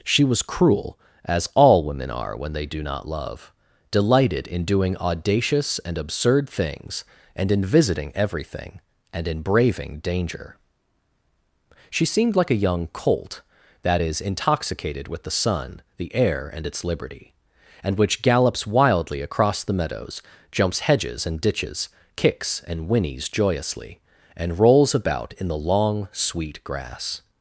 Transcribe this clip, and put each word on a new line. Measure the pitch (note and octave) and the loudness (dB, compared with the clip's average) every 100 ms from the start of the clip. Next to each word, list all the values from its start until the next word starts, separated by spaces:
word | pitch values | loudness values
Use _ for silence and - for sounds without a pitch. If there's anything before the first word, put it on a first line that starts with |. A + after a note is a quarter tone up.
She | - - | 0 2
was | C#3 A#2 | 4 2
cruel, | - - F3 - - - _ _ | -2 4 4 4 0 -14 _ _
as | - E2+ - | -2 -2 2
all | - C#3 F#2+ | 6 8 8
women | D2 C#2 C2 | 4 -6 -6
are | A#1+ G#1 | -6 -8
when | A1 D2+ | -8 -8
they | D2+ | -6
do | D2 D#2 | -6 -6
not | D2 C#2 C#2+ | -6 -6 -6
love, | D#2 C2+ A1+ - _ _ _ _ | -8 -8 -10 -16 _ _ _ _
delighted | G#2 G2+ B2+ B2+ C#2 - | 0 4 4 4 -2 -6
in | F2 | -6
doing | E2+ G2 F#2 F#2 | 0 2 2 0
audacious | F2 E2+ G2 G#2+ - D3 C#3+ - | -2 -2 0 0 0 -2 -2 -6
and | - E2 | -6 -8
absurd | D2+ - A#2+ C#3 C#3 | -6 0 2 2 0
things, | - D#2+ - - - - _ _ - | -4 -4 -4 -12 -14 -14 _ _ -4
and | F#2+ | 0
in | G2+ | 2
visiting | F#2+ D3 A#2+ D#2+ D2 | 4 4 4 -2 -4
everything, | - G#2 D#2+ - - - F#2 _ _ _ | -2 -2 -2 -8 -12 -12 -18 _ _ _
and | F2 E2+ | -6 -4
in | D#2+ | -4
braving | D#2+ G#2+ B2 - C#2 D#2 | 2 4 4 0 -8 -6
danger. | F2+ F2+ E2+ - - - _ _ _ _ _ _ _ _ _ _ _ _ _ | -4 -2 -2 -6 -14 -20 _ _ _ _ _ _ _ _ _ _ _ _ _
She | - D#3+ | -2 0
seemed | - A#3 G3 | 2 2 2
like | E3+ | 2
a | A2 | 2
young | F#2+ F2 E2+ | 2 0 -4
colt, | - - G2+ - - _ _ _ _ | -2 0 0 -2 -16 _ _ _ _
that | - F2 | 0 0
is | E2 D#2 | 0 -2
intoxicated | G2+ F#2 - D3+ - - D#2 C#2 - | -4 -2 -2 -2 -4 -6 -6 -8 -8
with | - | -10
the | - | -6
sun, | - A#2 F2+ B1 - _ - | -2 -2 -2 -4 -14 _ -10
the | F2+ | -6
air | A#2 A2+ C#2+ C#2 | 2 2 0 -6
and | D#2 | -8
its | D#2 - | -8 -4
liberty, | F2+ D#2+ C2 - - _ _ _ _ - | -4 -4 -6 -12 -20 _ _ _ _ -6
and | - G2 | -4 2
which | G#2 - | 2 4
gallops | B2 B2 B2 A#2+ | 4 6 4 2
wildly | - A2+ C#3 F2+ D#2+ C#2+ | 0 4 4 4 0 -6
across | D2 - G#2 F#2+ | -6 2 2 0
the | - | -2
meadows, | F#2+ D#2+ A1 - - - - _ | -2 -2 -6 -10 -14 -18 -20 _
jumps | - F#2+ - | 0 0 0
hedges | - C#3 C2 A#1+ F2 | 0 0 0 -6 -6
and | D#2+ | 0
ditches, | G#2+ - - F2+ - _ _ - | 0 0 -8 -8 -12 _ _ 0
kicks, | - - - - - | 0 0 -8 -8 -6
and | E2 E2 | -6 0
whinnies | A#2 D#2+ C2 - | 0 0 -4 -6
joyously, | - G2+ D2 - - A1 - _ _ _ | 0 0 0 -6 -10 -12 -18 _ _ _
and | - E2+ E2+ | -6 -4 6
rolls | A2+ C3+ C#3 | 8 8 6
about | A2 F#2 C2+ A1+ - | 2 -2 -4 -6 -8
in | F#2 | -6
the | D2+ | -4
long, | D#2 G2 G#2+ G#2 G2 | 0 2 2 -2 -6
sweet | - - E2+ D#2 - | -6 -6 -4 -6 -8
grass. | - C2+ B1+ A#1+ - - _ _ | -8 -8 -8 -10 -10 -10 _ _